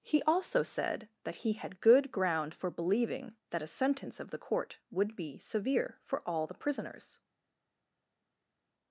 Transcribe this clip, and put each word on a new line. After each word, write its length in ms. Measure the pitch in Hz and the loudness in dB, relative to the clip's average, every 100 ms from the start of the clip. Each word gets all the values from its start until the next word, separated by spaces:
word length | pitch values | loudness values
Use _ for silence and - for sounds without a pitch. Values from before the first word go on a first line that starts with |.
He 220 | - 302 | 2 2
also 400 | - 349 - - | 4 2 2 0
said 460 | 156 - - - 208 _ | 0 -2 -2 -4 -8 _
that 140 | - 170 | -10 -4
he 160 | 226 | -2
had 260 | 214 - 185 | -2 -6 4
good 320 | 226 262 269 | 8 8 6
ground 420 | 202 185 160 151 | 0 0 0 -2
for 180 | - 180 | -4 -6
believing 640 | 180 170 220 233 131 - - _ | -2 0 2 2 -2 -6 -14 _
that 100 | 165 | -6
a 60 | 156 | -6
sentence 520 | - 269 277 127 - | 0 2 2 -4 -10
of 120 | 147 | -10
the 80 | 151 | -10
court 420 | - 196 - - _ | -2 -2 -2 -12 _
would 260 | 175 208 220 | -2 -2 -2
be 220 | 160 139 | -8 -8
severe 600 | - 214 208 269 - - | -4 -2 0 0 0 -8
for 200 | - - - | -4 -4 -2
all 200 | 165 156 | -2 -4
the 60 | |
prisoners. 680 | - 285 277 147 - - - _ _ _ _ _ _ _ _ _ _ _ _ _ _ _ _ _ | -4 -4 -4 -6 -10 -14 -14 _ _ _ _ _ _ _ _ _ _ _ _ _ _ _ _ _